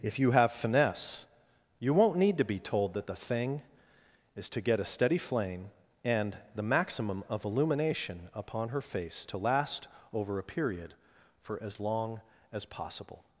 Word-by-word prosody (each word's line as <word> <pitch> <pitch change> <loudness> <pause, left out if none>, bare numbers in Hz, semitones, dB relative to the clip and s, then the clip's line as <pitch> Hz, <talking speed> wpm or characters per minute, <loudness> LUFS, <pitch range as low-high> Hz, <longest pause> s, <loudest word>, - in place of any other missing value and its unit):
If 105 - -3
you 130 -2 +5
have 120 -2 +8
finesse, 120 +5 +2 0.5
you 130 +4 +2
won't 210 0 +7
need 195 0 +5
to - - +5
be 105 -3 -2
told 100 0 -1
that 100 - -3
the 95 - -6
thing 125 +7 -2 0.7
is - - -8
to - - -4
get 115 -3 +3
a 100 - -2
steady 165 +8 +3
flame 95 - -3 0.3
and 105 -5 +1 0.2
the 105 - -3
maximum 110 - +1
of 110 -2 -4
illumination 140 - 0
upon 110 +2 -5
her 140 +3 -2
face 85 -9 -5
to - - -7
last - - +1 0.2
over 100 -2 -2
a - - -6
period 90 -3 -4 0.4
for - - -8
as 105 -1 -8
long 110 +1 -2 0.3
as - - -5
possible." - - -10
110 Hz, 165 wpm, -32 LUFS, 100-130 Hz, 0.7 s, have